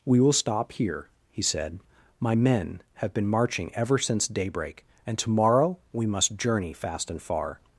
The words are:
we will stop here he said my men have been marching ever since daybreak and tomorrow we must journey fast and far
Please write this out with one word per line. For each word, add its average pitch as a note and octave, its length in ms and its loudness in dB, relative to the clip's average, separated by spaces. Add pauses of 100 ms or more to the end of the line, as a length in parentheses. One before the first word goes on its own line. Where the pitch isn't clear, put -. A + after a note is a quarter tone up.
we B2+ 160 6
will C#3 140 6
stop A2+ 380 0
here D#2+ 400 -4 (180)
he - 140 -8
said E2 360 -4 (400)
my A2+ 160 2
men A2+ 480 2 (120)
have G#2 180 -6
been G#2 160 -2
marching G#2+ 480 0
ever A#2+ 220 0
since - 320 -2
daybreak F#2+ 580 -6 (180)
and A2 120 -6
tomorrow A#2 640 4 (120)
we A#2 140 -4
must G2+ 320 -2
journey G2+ 340 -2
fast - 380 -8
and E2 120 -8
far D#2+ 380 -4 (200)